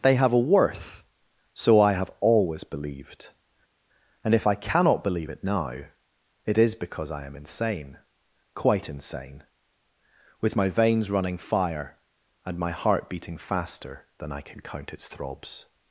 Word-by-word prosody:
They 135 0 +6
have 130 -1 +3
a 120 - +6
worth, 180 +11 +2 0.5
so 115 -2 +7
I 105 -1 +6
have 95 0 -3
always 100 -9 +3
believed; 70 -1 -10 0.9
and 110 - +2
if 110 -1 +3
I 105 - +4
cannot 170 - +2
believe 85 -5 -3
it - - -12
now, 95 -10 -2 0.7
it 105 0 -1
is 115 0 +5
because 85 -5 -8
I 75 -3 -8
am 70 - -14
insane, 75 - -1 0.6
quite - - +1
insane: 70 0 -2 1.0
with 110 +1 -1
my 95 -2 +2
veins 115 0 +2
running 90 -3 -1
fire, 80 -5 -3 0.5
and 90 -1 -7
my 85 0 -2
heart 85 - 0
beating - - -7
faster - - -2
than 75 - -9
I 70 0 -8
can - - -17
count - - -11
its - - -5
throbs. 65 -1 -7
95 Hz, 150 wpm, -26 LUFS, 75-110 Hz, 1.0 s, so